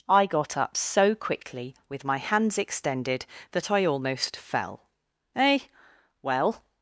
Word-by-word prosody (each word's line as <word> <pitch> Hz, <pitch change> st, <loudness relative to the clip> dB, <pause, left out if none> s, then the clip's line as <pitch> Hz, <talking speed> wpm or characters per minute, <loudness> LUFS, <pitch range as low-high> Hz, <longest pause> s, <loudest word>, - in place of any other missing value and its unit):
I 195 Hz, +1 st, +8 dB
got 150 Hz, -6 st, -2 dB
up 135 Hz, -, -1 dB
so 200 Hz, +1 st, +4 dB
quickly, 130 Hz, -, -6 dB
with 140 Hz, 0 st, -10 dB
my 135 Hz, 0 st, 0 dB
hands 215 Hz, +2 st, +1 dB
extended, 130 Hz, -9 st, -2 dB, 0.3 s
that 180 Hz, +1 st, -2 dB
I 200 Hz, -2 st, +3 dB
almost 135 Hz, -4 st, -1 dB
fell. -, -, -5 dB, 0.5 s
Eh! 275 Hz, +2 st, +6 dB, 0.6 s
well? -, -, 0 dB
165 Hz, 130 wpm, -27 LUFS, 135-205 Hz, 0.6 s, I